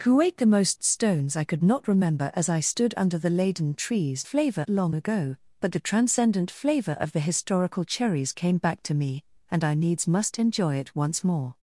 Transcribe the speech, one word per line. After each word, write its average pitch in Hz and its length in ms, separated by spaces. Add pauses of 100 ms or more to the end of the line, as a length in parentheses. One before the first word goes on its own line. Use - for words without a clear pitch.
Who 254 180
ate 339 180
the 240 100
most 202 360
stones 151 520
I 156 80
could 151 180
not 220 260
remember 165 460
as 175 160
I 165 100
stood 233 380
under 180 220
the 175 100
laden 175 460
trees 147 500
flavor 277 460
long 180 260
ago, 156 440 (240)
but 175 100
the - 80
transcendent 220 720
flavor 269 480
of 156 140
the 160 80
historical 180 640
cherries 160 480
came 180 240
back - 260
to 156 100
me, 143 300 (260)
and 165 140
I 151 120
needs 170 320
must 190 300
enjoy 214 380
it 135 180
once 151 300
more. 147 320 (220)